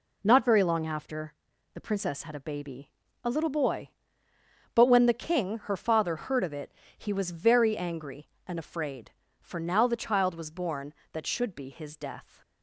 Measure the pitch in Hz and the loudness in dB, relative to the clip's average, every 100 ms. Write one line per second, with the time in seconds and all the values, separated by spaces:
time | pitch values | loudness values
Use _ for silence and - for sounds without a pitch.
0 | _ _ 196 254 247 214 180 165 160 156 | _ _ 4 4 6 4 4 0 -2 -6
1 | - 156 156 _ _ _ _ 175 - 208 | -6 -10 -10 _ _ _ _ -16 -4 -2
2 | 175 139 151 147 156 147 143 127 143 _ | -2 -4 -8 -10 -6 -6 -8 -12 -14 _
3 | _ _ 240 254 311 294 240 131 139 _ | _ _ -4 0 0 0 0 -2 -10 _
4 | _ _ _ _ _ _ _ - 254 247 | _ _ _ _ _ _ _ 4 6 8
5 | 240 233 - 330 185 214 - 196 - 226 | 6 0 0 0 0 -6 -4 -4 2 2
6 | 175 160 - 262 175 143 - _ - _ | 2 -4 -2 -2 -2 -6 -10 _ -20 _
7 | - 196 175 165 202 240 226 214 175 165 | -4 -2 -4 0 4 4 4 0 -4 -4
8 | 151 131 - _ - 175 - 170 151 135 | -8 -12 -16 _ -6 -6 -6 -6 -4 -6
9 | 110 _ _ _ _ 175 165 185 240 233 | -14 _ _ _ _ -6 0 2 2 0
10 | - 202 185 170 156 165 180 143 143 _ | -2 0 0 -2 -10 -6 -4 -4 -8 _
11 | _ 156 - - 240 160 131 - 151 151 | _ -8 -6 -4 -4 -6 -12 -10 -12 -8
12 | 139 123 _ _ _ _ | -10 -10 _ _ _ _